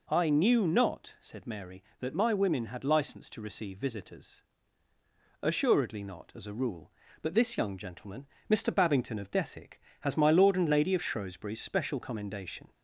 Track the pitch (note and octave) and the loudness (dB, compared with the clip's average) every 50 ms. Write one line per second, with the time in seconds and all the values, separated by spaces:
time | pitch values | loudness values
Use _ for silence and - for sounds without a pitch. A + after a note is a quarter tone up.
0 | _ - D#3 E3+ E3+ D#3 D3 D3 F3 A#3 B3 A#3 G#3 D#3+ E3 A3 B3+ - - - | _ 0 0 2 4 4 4 4 6 6 4 4 4 4 4 4 2 2 0 -6
1 | - - - _ - - - G2+ - A#2+ A2 G#2 F#2+ F2+ F#2 F#2+ _ _ _ _ | -14 -20 -20 _ -18 -14 -14 -12 -8 -8 -8 -8 -8 -10 -12 -16 _ _ _ _
2 | - C3 - E3+ G#3+ A#3 A3 F#3+ G3 F#3+ D#3+ B2+ A#2 G#2 B2 A#2+ A2+ C#3 D3+ D#3 | -6 -4 -2 0 0 0 2 2 2 2 2 0 -2 -4 -6 -6 0 2 2 2
3 | C#3+ - - G#2 - - - A2+ G#2 G#2+ - - A2 G2 F#2+ G2 B2+ C3 A2 G#2 | 2 -2 -10 -16 -16 -14 -12 -10 -10 -8 -8 -8 -8 -8 -6 -4 -6 -4 -4 -6
4 | - - F2 D2+ - - - - _ _ _ _ _ _ _ _ _ _ _ _ | -10 -10 -16 -18 -18 -20 -20 -20 _ _ _ _ _ _ _ _ _ _ _ _
5 | _ _ _ _ _ _ _ _ - D#3+ E3+ - - B3+ G#3+ D3+ B2+ A2 A2 G#2 | _ _ _ _ _ _ _ _ -2 -2 0 0 2 4 4 4 2 0 -4 -8
6 | G2+ G2 F2+ E2+ - - - A#2 G2 G#2 G#2 A2+ C3 A#2 F#2 E2+ D#2 _ _ _ | -8 -8 -10 -12 -14 -14 -14 -12 -10 -8 -4 -2 -2 -2 -2 -6 -14 _ _ _
7 | _ - - _ - D#3+ F3 G#3 B3 - - - B2 G2+ G2 F#2 - F#2 F2+ - | _ -20 -20 _ -8 0 2 2 2 2 0 -2 -2 -2 -2 -6 -8 -10 -12 -10
8 | - G2 F#2+ A#2+ C#3+ _ _ _ _ _ G#3 - - - F3+ - F3+ E3 D3 C3 | -10 -10 -10 -10 -10 _ _ _ _ _ 0 2 2 0 2 2 4 4 4 2
9 | A#2+ - A#2 G#2 G2+ - - G3 D#3 - - E2 D#2+ - - _ _ _ - _ | 2 0 -4 -6 -4 -2 -2 -2 -2 -2 -10 -16 -16 -16 -20 _ _ _ -20 _
10 | - C#3+ C3+ D#3+ D3+ D3+ D#3+ F3 G3 G3 F3+ F#3 F3 D3+ D3+ D3 D3+ F3+ F#3+ F3 | -6 -2 2 4 4 6 8 8 6 6 6 4 2 4 4 4 4 4 2 0
11 | - - - A2 G2 F#2 F2+ - - G2+ A2 - - - - - C3+ - D3 B2 | 0 -2 -4 -4 -6 -6 -8 -8 -6 -6 -6 -6 -8 -2 -2 -2 -2 0 -4 -4
12 | - - A#2+ G#2+ G#2 G2+ G#2+ G2+ F#2+ - - - - - _ _ | -4 -4 -6 -4 -4 -6 -6 -6 -8 -8 -10 -12 -14 -18 _ _